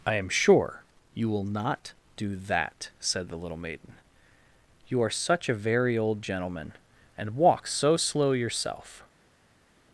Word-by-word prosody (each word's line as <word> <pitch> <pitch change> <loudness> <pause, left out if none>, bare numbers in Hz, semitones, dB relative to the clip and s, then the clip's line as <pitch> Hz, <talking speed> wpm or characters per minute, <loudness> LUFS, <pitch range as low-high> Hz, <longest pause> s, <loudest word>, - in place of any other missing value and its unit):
"I 105 - +2
am 95 -3 -2
sure - - +5 0.3
you 115 +1 -2
will 105 -2 -2
not 105 +1 -4 0.2
do 100 -2 -5
that," - - -2
said 90 -1 -1
the 85 - -10
little 85 -1 -9
maiden. 80 -1 -12 0.9
"You 125 - -1
are 110 - 0
such 175 +1 +1
a 130 - +2
very 115 +3 +1
old 110 -1 -1
gentleman, 90 -6 -6 0.5
and 105 +1 -7
walk 170 +6 +5
so 150 +3 +3
slow 145 -4 +2
yourself." 120 -3 -4
105 Hz, 145 wpm, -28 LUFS, 95-125 Hz, 0.9 s, sure